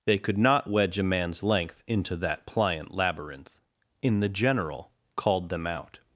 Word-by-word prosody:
They 105 - +5
could 100 +1 -2
not 130 +3 +5
wedge 100 -2 +2
a - - +2
man's 90 -2 -1
length 100 -6 0
into 100 -5 -1
that 85 -3 -3
pliant 80 -3 -1
labyrinth, 75 -7 -3 0.4
in 115 -6 +2
the 105 0 +1
General 100 - 0 0.2
called 90 -2 0
them 85 -2 -4
out. 85 -1 -7
95 Hz, 165 wpm, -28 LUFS, 85-105 Hz, 0.4 s, They